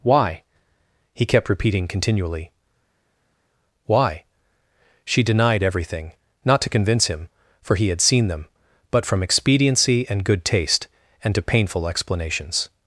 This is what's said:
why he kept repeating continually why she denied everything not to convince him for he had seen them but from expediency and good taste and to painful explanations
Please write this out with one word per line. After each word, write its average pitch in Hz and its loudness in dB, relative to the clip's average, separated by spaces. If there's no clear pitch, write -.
why 120 2
he 120 0
kept - 2
repeating 98 -2
continually 87 -4
why 110 2
she - 0
denied 113 2
everything 87 -4
not 131 2
to - -4
convince 110 2
him 82 -8
for - 0
he 101 0
had 87 -2
seen 123 4
them 80 -6
but 120 0
from 95 0
expediency 131 0
and 101 -2
good 98 0
taste - -2
and 104 -2
to 101 -2
painful 92 -2
explanations 85 -6